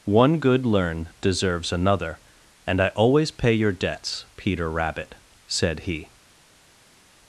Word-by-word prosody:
"One 125 +10 +5
good 130 -2 +3
learn 85 -7 0
deserves 90 -3 0
another, 90 0 0 0.5
and 95 +1 +1
I 95 - +4
always 135 +10 +3
pay 120 -3 +2
your 110 -1 +2
debts, 90 - -4
Peter 85 -3 -3
Rabbit," 80 -1 -4 0.3
said - - -1
he. - - -7
95 Hz, 125 wpm, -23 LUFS, 85-120 Hz, 0.5 s, One